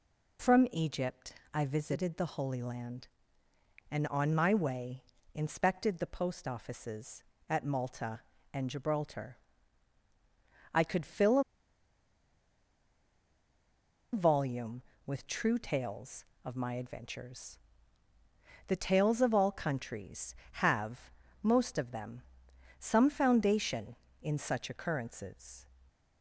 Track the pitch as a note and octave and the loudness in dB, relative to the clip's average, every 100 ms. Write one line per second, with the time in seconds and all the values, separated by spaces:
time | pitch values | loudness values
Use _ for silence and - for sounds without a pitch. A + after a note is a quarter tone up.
0 | _ _ _ _ - B3 B3+ E3+ D#3+ - | _ _ _ _ 6 8 8 2 -2 0
1 | B2+ - - - _ D3+ C#3+ D3+ D3 D3+ | -4 -4 -20 -20 _ -2 0 0 -2 -2
2 | F3+ D#3+ E3+ - C3+ B2+ B2 A#2+ A#2+ B2 | -2 -2 -4 -2 -4 -4 -6 -6 -8 -10
3 | - _ _ _ _ _ _ - - D3+ | -14 _ _ _ _ _ _ -20 -6 -2
4 | D3+ C#3+ D3 D#3+ E3+ G#3+ D3 B2+ B2 B2+ | 0 0 2 4 4 4 2 -2 -6 -10
5 | _ _ - - D3+ - F#3 F#3 - F3 | _ _ -14 -6 -6 0 0 2 -4 -2
6 | - - F3+ - D3 A#2+ - B2 A#2+ G#2+ | -6 -2 -4 -4 -8 -8 -10 -10 -10 -10
7 | A#2 - _ _ _ D#3 C#3+ C#3 B2+ - | -12 -20 _ _ _ -2 0 -2 -4 -6
8 | A2+ A2 _ _ _ C#3 C3 C#3 C#3+ D3+ | -8 -8 _ _ _ -6 -4 -4 -2 -2
9 | D3 - A2 - _ _ _ _ _ _ | -4 -10 -12 -16 _ _ _ _ _ _
10 | _ _ _ _ _ _ - D#3+ E3 F3+ | _ _ _ _ _ _ -2 0 2 -2
11 | D3+ - G#3 C4 C4+ _ _ _ _ _ | -4 2 4 6 2 _ _ _ _ _
12 | _ _ _ _ _ _ _ _ _ _ | _ _ _ _ _ _ _ _ _ _
13 | _ _ _ _ _ _ _ _ _ _ | _ _ _ _ _ _ _ _ _ _
14 | _ A#3 E3+ D3 C3+ A#2+ A#2 A#2+ - _ | _ 2 4 4 2 -4 -6 -10 -14 _
15 | - C#3 - - A3 A#3+ - C#3 A#2+ G#2+ | -8 -8 -6 -2 0 0 -2 -2 -2 -8
16 | A#2+ - - _ - B2 B2 B2 B2 - | -12 -18 -20 _ -8 -6 -4 -4 -8 -12
17 | A2+ - B2 B2+ - - _ _ _ _ | -10 -12 -12 -14 -16 -20 _ _ _ _
18 | _ _ _ _ - - - F#3 - F#3+ | _ _ _ _ -20 -20 -4 -4 4 4
19 | G#3 A#3 B3 A3 G3 - D#3+ C3+ - A2 | 4 4 4 6 4 2 -2 -2 -4 -10
20 | F#2 C#3 - - - - F3+ A#2+ A2 B2 | -10 -12 -14 -14 -18 2 2 4 -2 -8
21 | - - - - G#3 B3 A#3+ - B2 A#2 | -18 -20 -20 -4 2 4 2 -4 -4 -8
22 | G#2+ A#2+ - - - - - - - A3+ | -10 -14 -18 -20 -20 -20 -20 -16 2 4
23 | C#4 - C4 A#3+ G3+ G#3+ - A#2+ G#2 - | 4 4 4 6 4 2 0 -6 -8 -16
24 | _ _ D3+ D3+ - C3+ - - - D3+ | _ _ -4 -4 -2 -4 -4 -6 -4 -2
25 | A#2 - F#2+ - - - - - - _ | -4 -10 -14 -14 -20 -20 -20 -20 -20 _
26 | _ _ | _ _